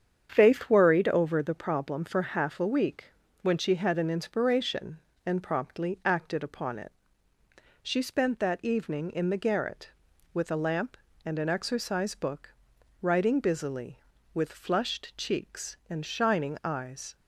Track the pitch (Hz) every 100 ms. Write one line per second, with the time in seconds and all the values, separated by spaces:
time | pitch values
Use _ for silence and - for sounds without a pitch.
0 | _ _ _ - 214 262 - 208 175 160
1 | 202 175 160 160 147 160 - 151 143 147
2 | 165 185 175 175 147 - 180 277 180 -
3 | - _ _ _ 185 170 - 180 196 170
4 | 165 165 - 226 247 247 247 - - 160
5 | _ _ - 180 180 147 127 - 170 190
6 | 190 170 - 156 147 - 139 113 - _
7 | _ _ _ _ _ - _ _ - 254
8 | 254 - 254 226 190 175 233 226 - 151
9 | 170 - 180 196 226 202 - - - _
10 | _ _ _ 170 165 156 160 165 240 -
11 | _ _ 160 160 156 180 - 240 - 185
12 | 202 - 143 143 - _ _ _ _ _
13 | 180 175 208 277 190 160 143 131 120 -
14 | _ _ _ 160 156 - - 180 240 -
15 | - - - 196 - - - - _ 165
16 | 151 - 226 196 143 151 170 143 127 135
17 | - -